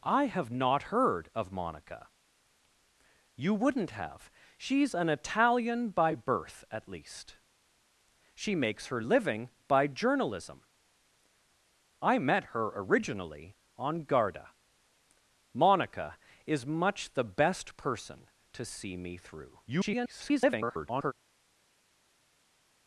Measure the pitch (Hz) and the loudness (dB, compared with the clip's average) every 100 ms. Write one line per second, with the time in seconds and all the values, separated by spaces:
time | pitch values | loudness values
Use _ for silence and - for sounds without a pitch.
0 | 151 240 285 180 123 123 131 139 - 220 | 2 2 2 -2 -4 0 2 2 2 2
1 | 247 92 - 113 95 95 85 78 - - | 2 2 -4 -6 -4 -4 -6 -8 -14 -16
2 | - _ _ _ _ _ _ _ _ _ | -16 _ _ _ _ _ _ _ _ _
3 | _ _ _ - 156 208 262 269 175 110 | _ _ _ -4 0 2 2 2 -4 -4
4 | 78 69 - _ - _ - 269 285 175 | -8 -10 -20 _ -20 _ -2 0 2 2
5 | 165 143 - 214 240 247 233 233 240 180 | 2 0 -2 2 4 4 0 -2 -2 2
6 | 160 147 120 107 78 - - 110 - 87 | 2 2 0 0 -2 -16 -10 -10 -8 -14
7 | - - - - _ _ _ _ _ _ | -14 -18 -18 -20 _ _ _ _ _ _
8 | _ _ _ - - 180 113 104 - 123 | _ _ _ -8 -2 2 2 0 -4 -4
9 | 113 254 180 107 120 _ _ 135 147 131 | 2 2 2 -2 -6 _ _ 4 4 0
10 | 233 277 180 92 - 65 _ _ _ _ | 0 2 0 -4 -10 -18 _ _ _ _
11 | _ _ _ _ _ _ _ _ _ _ | _ _ _ _ _ _ _ _ _ _
12 | 170 247 135 202 - 117 107 104 98 220 | 2 2 4 2 0 -4 -4 -4 2 2
13 | 190 107 85 73 80 - _ - 131 165 | 2 -6 -8 -12 -18 -20 _ -6 -4 -4
14 | 143 139 104 - - _ _ _ _ _ | 2 4 4 -2 -18 _ _ _ _ _
15 | _ _ _ _ _ 120 175 190 120 - | _ _ _ _ _ 4 6 6 2 -6
16 | 76 - - - - 151 123 160 185 - | -10 -10 -20 -16 -2 -2 -2 0 0 0
17 | - - 117 92 156 185 - - 143 117 | -4 -4 -2 2 2 2 -10 -6 -4 -4
18 | - 67 - _ _ - 120 - 101 90 | -8 -16 -20 _ _ -10 -10 -8 -8 -8
19 | 90 87 - 80 65 - - 151 196 240 | -8 -10 -14 -16 -16 -20 -4 -2 0 -2
20 | 240 - - 294 277 226 233 165 - 127 | -4 -8 -2 2 4 2 -2 -4 -4 -2
21 | 151 - _ _ _ _ _ _ _ _ | -2 -6 _ _ _ _ _ _ _ _
22 | _ _ _ _ _ _ _ _ | _ _ _ _ _ _ _ _